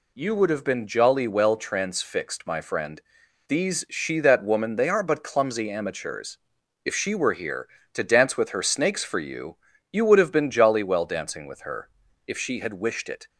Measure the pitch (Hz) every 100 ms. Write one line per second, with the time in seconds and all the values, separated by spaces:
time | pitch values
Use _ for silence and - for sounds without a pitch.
0 | _ - 175 214 185 147 135 123 110 117
1 | 120 135 120 101 107 110 - 98 95 90
2 | - 92 - - - 80 - 85 76 78
3 | _ _ _ _ _ 151 185 170 - -
4 | - 160 143 120 98 107 113 110 147 208
5 | 175 151 - 139 135 117 107 104 101 -
6 | - 53 53 - _ _ _ _ - -
7 | 196 208 127 90 80 64 - _ _ -
8 | 98 117 131 - 110 98 - - 170 202
9 | - 90 73 64 71 - _ _ _ 196
10 | 220 202 170 151 147 117 110 110 95 90
11 | 85 85 78 80 73 69 - 57 - _
12 | _ _ - 110 - 120 107 92 110 -
13 | - - -